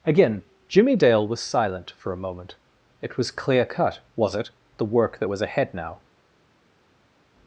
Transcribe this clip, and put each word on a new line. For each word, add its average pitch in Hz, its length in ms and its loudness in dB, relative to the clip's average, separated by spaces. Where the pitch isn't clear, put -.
Again 151 380 2
Jimmie 247 280 4
Dale 117 320 4
was 113 120 -6
silent 98 580 -4
for - 140 -8
a 90 60 -6
moment. 92 380 -12
It - 160 -8
was 123 120 -2
clear 127 360 0
cut, - 340 -4
was 101 200 -2
it, 110 160 -6
the 117 80 -2
work 110 340 0
that 101 100 -2
was 101 140 -4
ahead 123 320 -2
now? 82 260 -12